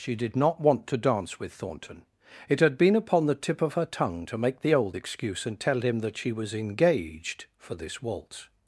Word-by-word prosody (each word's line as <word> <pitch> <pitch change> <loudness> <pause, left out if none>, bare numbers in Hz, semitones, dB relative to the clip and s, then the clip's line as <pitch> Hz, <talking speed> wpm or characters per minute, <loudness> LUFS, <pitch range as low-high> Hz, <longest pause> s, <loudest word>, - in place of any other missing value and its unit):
She 125 - -4
did 115 -1 -5
not 155 +6 +3
want 150 -5 +3
to 135 - -1
dance 115 -7 -1
with - - -9
Thornton; - - -12 0.4
it 140 - +3
had 155 -4 +6
been 180 +8 +6
upon 180 -8 +3
the 145 - +2
tip 160 +4 -4
of 155 -2 0
her 170 -1 +1
tongue 85 - -3
to 115 - -7
make 125 +3 -1
the 155 - +3
old 95 - +2
excuse - - -6
and 110 -4 -6
tell 140 -4 +1
him 120 -2 0
that 110 -1 -5
she 125 - -3
was 110 -1 -6
engaged 100 - 0
for - - -11
this - - -10
waltz. - - -9
125 Hz, 220 wpm, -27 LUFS, 110-155 Hz, 0.4 s, had